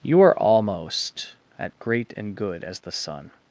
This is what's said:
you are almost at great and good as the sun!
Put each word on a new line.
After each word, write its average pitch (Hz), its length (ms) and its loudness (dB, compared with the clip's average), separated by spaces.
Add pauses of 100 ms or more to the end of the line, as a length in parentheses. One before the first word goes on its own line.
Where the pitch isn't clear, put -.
you 165 200 4
are 185 160 8
almost 101 880 0 (320)
at - 200 -10
great 117 360 -4
and 104 200 -10
good 92 280 -6
as 90 160 -12
the 87 120 -14
sun! 76 400 -12 (180)